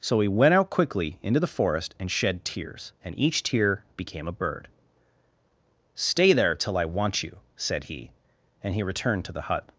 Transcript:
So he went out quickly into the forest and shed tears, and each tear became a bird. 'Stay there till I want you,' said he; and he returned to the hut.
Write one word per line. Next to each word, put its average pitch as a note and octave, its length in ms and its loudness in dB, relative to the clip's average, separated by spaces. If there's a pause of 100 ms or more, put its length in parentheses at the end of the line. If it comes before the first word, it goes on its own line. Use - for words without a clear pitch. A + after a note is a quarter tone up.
So A2+ 180 2
he G#2 80 4
went B2 280 6
out F#3+ 160 2
quickly G2 500 0
into A#2 180 0
the F3 80 0
forest E2+ 520 -2
and F2+ 100 -6
shed F#2 360 -2
tears, - 500 -10 (100)
and F2 140 -10
each D#3 260 0
tear G#2 400 0 (140)
became E2 300 -8
a F2 40 -6
bird. F2+ 360 -6 (1300)
'Stay - 380 4
there G2 240 4
till F#2 220 -2
I E2+ 80 2
want G2 360 -2
you,' - 180 -12 (180)
said - 260 -4
he; C2+ 280 -12 (520)
and G2+ 100 -2
he G#2+ 80 0
returned F#2+ 440 -2
to E2+ 80 -12
the D#2+ 80 -6
hut. - 260 -4 (100)